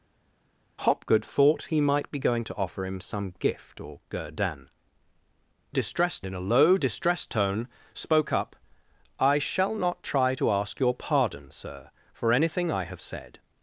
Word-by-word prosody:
Hopgood 110 0 +3
thought 145 +2 +4
he 155 -3 +1
might 145 0 +1
be 145 - -5
going 120 -3 +1
to - - -7
offer 95 -1 -3
him 95 0 -6
some 100 -1 -5
gift - - -3
or 75 0 -11
guerdon, 75 -4 -4 1.0
distressed 175 - 0
in 95 - -5
a - - -5
low 135 - +5
distressed 175 -2 0
tone 105 +2 0 0.3
spoke 155 -2 +1
up: - - -1 0.6
"I 140 +2 +4
shall 190 +8 0
not 180 -4 -2
try 130 -2 +2
to 125 - +1
ask 100 0 -1
your 125 -2 +3
pardon, 125 - -1
sir, 70 -2 -10 0.2
for 115 - 0
anything 165 +6 +2
I 95 -10 -1
have 90 0 -10
said. - - -8
120 Hz, 155 wpm, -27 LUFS, 95-150 Hz, 1.0 s, low